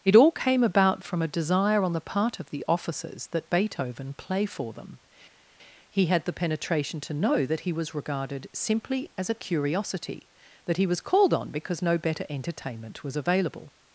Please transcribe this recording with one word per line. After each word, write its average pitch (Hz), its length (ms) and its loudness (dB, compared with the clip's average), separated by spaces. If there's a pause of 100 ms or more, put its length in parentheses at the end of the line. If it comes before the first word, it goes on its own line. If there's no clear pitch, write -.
It 196 120 6
all 277 160 12
came 254 320 2
about 190 400 4
from 170 180 -2
a 160 60 0
desire 185 560 0
on 170 100 0
the 165 80 -2
part 214 380 -2
of 156 100 -10
the 143 180 -8
officers - 600 -4
that - 240 -4
Beethoven 139 640 -2
play 196 320 -4
for 117 260 -8
them. - 260 -16 (880)
He 196 160 2
had 165 200 2
the 175 80 -2
penetration 156 680 -2
to - 120 -8
know 180 320 0
that 151 160 -2
he 175 120 -4
was 156 220 -6
regarded 139 580 -6
simply - 640 -2
as 185 120 -4
a 226 60 -2
curiosity, - 920 -4 (380)
that 170 100 0
he 190 100 4
was 175 140 0
called 370 320 4
on 117 180 -2
because 151 320 -4
no 170 160 2
better 160 300 -2
entertainment 123 760 -8
was 135 140 -6
available. 175 560 0 (220)